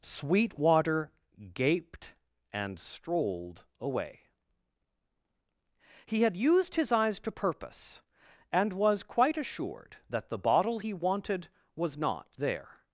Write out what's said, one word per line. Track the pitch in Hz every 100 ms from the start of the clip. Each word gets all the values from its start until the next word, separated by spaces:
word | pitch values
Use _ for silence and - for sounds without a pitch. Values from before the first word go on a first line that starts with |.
Sweetwater | - - 139 196 226 - 156 160 160 156 151 _ _ - 101
gaped | 90 131 170 156 - - _ _ _ _
and | 104 101 95
strolled | - - - 170 113 90 87 87 _ _
away. | 127 123 80 - _ _ _ _ _ _ _ _ _ _ _ _ _ _ _ _ _ - -
He | 220
had | 226 175
used | 262 359 359
his | - 269
eyes | 226 220 196
to | -
purpose, | - 190 - - - - - _ _ _ _ _
and | 175 208
was | 185 208 208
quite | - - 269 311
assured | - - 110 65 - - _
that | 117 -
the | 107
bottle | 101 135 202 226
he | 220
wanted | 190 175 202 196 190 170 _ _
was | - 165 143
not | 147 82 - -
there. | 139 85 - - _